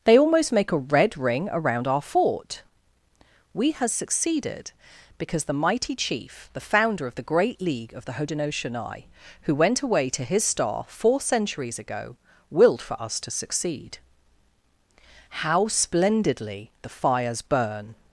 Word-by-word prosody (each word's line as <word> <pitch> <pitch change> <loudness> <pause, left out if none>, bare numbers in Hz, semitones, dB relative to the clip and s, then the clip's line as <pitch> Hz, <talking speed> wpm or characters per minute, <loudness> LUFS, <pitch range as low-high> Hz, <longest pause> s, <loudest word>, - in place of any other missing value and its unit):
"They 225 +1 +10
almost 315 +1 +5
make 205 -4 +2
a 170 - +2
red 145 - +3
ring 130 +6 -1
around 135 -7 -1
our 135 +2 +1
fort. 355 - -1 0.9
We 310 - +1
has 245 -7 -1
succeeded 325 -4 -1 0.5
because 165 -4 -3
the 145 0 -3
mighty 245 - 0
chief, - - -5
the - - -11
founder 210 -7 +3
of 120 - -9
the - - -8
great 180 - 0
League 125 -11 -4
of 125 - -14
the - - -9
Hodenosaunee, 150 -6 -5 0.4
who 160 - +1
went 165 - +3
away 200 - +1
to 130 - -3
his 200 - +1
star - - 0
four 245 +5 +1
centuries 200 - -2
ago, 105 - -10 0.3
willed - - +6
for - - -8
us - - -4
to - - -10
succeed. - - -4 1.3
How 170 +7 +1
splendidly 155 - +1
the - - -12
fires 120 -2 -1
burn! 110 -5 -2
160 Hz, 145 wpm, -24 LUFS, -, 1.3 s, They